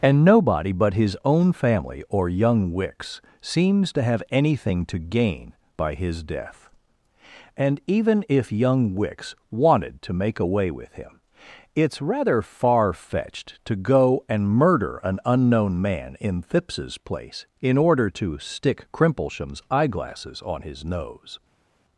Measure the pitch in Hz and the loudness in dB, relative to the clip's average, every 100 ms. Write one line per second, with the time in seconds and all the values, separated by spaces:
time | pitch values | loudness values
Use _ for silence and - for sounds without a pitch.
0 | 135 143 165 226 156 82 90 92 104 98 | 4 6 8 6 4 0 -2 0 2 2
1 | 107 - 139 160 180 170 123 104 65 65 | 0 0 0 2 2 0 0 0 -2 -12
2 | - 101 90 92 117 117 92 87 92 _ | -4 -2 0 2 2 2 0 -2 -6 _
3 | - - _ _ - 160 185 202 185 147 | -16 -16 _ _ -6 0 2 2 0 0
4 | 120 113 - 131 151 143 - 90 85 92 | 0 -2 -2 0 0 0 -2 -2 -4 -6
5 | 82 113 117 67 60 _ _ - 78 76 | -4 0 0 -2 -14 _ _ -6 -4 -2
6 | 90 82 78 73 55 - - _ _ _ | -6 -6 -8 -10 -10 -18 -20 _ _ _
7 | _ _ - - - - 139 143 - 208 | _ _ -20 -20 -20 -2 -2 -2 0 0
8 | 220 214 - 139 120 107 127 131 113 92 | 2 0 2 0 2 0 2 4 2 0
9 | 104 - - - _ 110 160 139 71 60 | -4 -4 -16 -18 _ 0 4 4 0 -12
10 | - 90 104 - 90 101 95 65 58 - | -6 -2 -2 0 0 0 -2 -4 -12 -16
11 | - _ _ _ - - _ - 156 - | -18 _ _ _ -20 -20 _ 0 0 -2
12 | 143 269 240 123 - - 123 120 104 87 | -4 0 2 0 -2 -2 2 4 2 0
13 | - 90 - - - - - 101 95 135 | -6 -6 -6 -14 -18 -20 -6 -4 2 4
14 | 131 131 - 110 101 110 170 160 80 60 | 4 2 -2 0 2 4 4 2 -2 -4
15 | 95 95 120 127 123 117 101 90 101 85 | -4 -2 0 2 4 4 2 0 -2 -4
16 | 65 67 104 90 - 175 - - 64 - | -8 -6 -4 -4 -2 -2 -2 -10 -10 -14
17 | - 80 58 - - _ 131 131 165 143 | -10 -10 -10 -18 -20 _ 0 2 4 4
18 | 107 - 98 71 - - 139 - - - | 2 -2 -6 -6 -10 -4 -2 -2 -10 0
19 | 165 - 73 - 69 71 _ 135 156 87 | 0 2 -8 -8 -12 -12 _ -2 0 -2
20 | 62 - - - - 78 80 69 78 87 | -8 -12 -16 -14 -10 -10 -10 -10 -6 -6
21 | 64 - - - _ _ _ _ _ | -8 -14 -20 -20 _ _ _ _ _